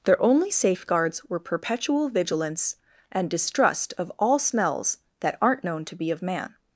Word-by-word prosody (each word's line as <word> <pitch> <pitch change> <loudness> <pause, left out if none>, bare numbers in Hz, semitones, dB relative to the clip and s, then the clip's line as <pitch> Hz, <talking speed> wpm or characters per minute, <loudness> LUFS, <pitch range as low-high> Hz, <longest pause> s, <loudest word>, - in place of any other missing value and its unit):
Their 185 - +5
only 300 - +4
safeguards 175 - +3
were 175 - -3
perpetual 240 - -2
vigilance 160 -6 -1 0.4
and 185 -3 -2
distrust 175 +10 +1
of 180 0 -6
all 255 +8 +3
smells 260 -6 +1 0.2
that - - -2
aren't 260 +2 +3
known 160 -3 -5
to - - -11
be 165 0 -4
of 160 - -5
man. 180 -3 -6
185 Hz, 160 wpm, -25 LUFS, 165-250 Hz, 0.4 s, Their